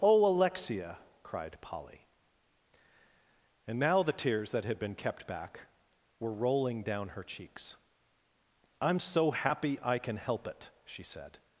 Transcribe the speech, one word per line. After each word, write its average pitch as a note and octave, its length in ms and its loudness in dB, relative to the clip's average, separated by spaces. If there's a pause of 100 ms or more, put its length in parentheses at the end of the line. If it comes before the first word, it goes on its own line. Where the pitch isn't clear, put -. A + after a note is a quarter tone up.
"Oh G#3+ 240 8
Alexia!" F3+ 720 2 (260)
cried E2 380 -8
Polly. - 460 -12 (1600)
And A#2 100 -4
now E3 260 4
the D#3 80 2
tears A2 400 0
that A2 140 0
had A2 140 -2
been G2+ 160 -4
kept - 320 -6
back, F2 400 -10 (520)
were A2+ 120 -2
rolling B2 520 0
down G2+ 260 -4
her F#2 140 -10
cheeks. - 540 -14 (1000)
"I'm F3 200 2
so D#3+ 320 2
happy, C#3 500 0
I B2 180 0
can A2 180 -6
help A2+ 300 -4
it," - 240 -12 (140)
she - 180 -16
said. - 360 -14 (200)